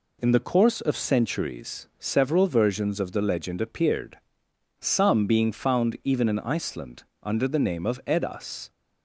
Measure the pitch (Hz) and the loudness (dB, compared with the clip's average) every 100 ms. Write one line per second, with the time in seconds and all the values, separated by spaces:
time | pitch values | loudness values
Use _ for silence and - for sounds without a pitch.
0 | _ _ 120 120 - 180 233 - - - | _ _ 2 2 4 4 4 2 -4 -4
1 | - 127 117 - 78 60 58 - - _ | 0 2 2 -2 -4 -6 -12 -14 -16 _
2 | - 143 131 170 190 127 107 98 104 101 | -2 0 2 2 4 4 2 2 -2 -2
3 | 92 101 101 87 90 90 - - 165 76 | -2 0 0 -2 -4 -4 -6 -2 -2 0
4 | 57 - _ _ _ _ _ _ - - | -6 -18 _ _ _ _ _ _ -4 2
5 | 196 117 101 110 113 - 135 127 117 117 | 4 4 4 2 2 -2 0 0 0 -2
6 | 135 127 117 104 - 156 - - 65 58 | -2 0 2 0 -2 -4 -4 -8 -10 -14
7 | _ _ - 110 131 147 110 85 92 123 | _ _ -4 -2 0 0 0 0 -2 -4
8 | - 165 - - - - - _ _ _ | -2 -2 -2 -8 -14 -14 -16 _ _ _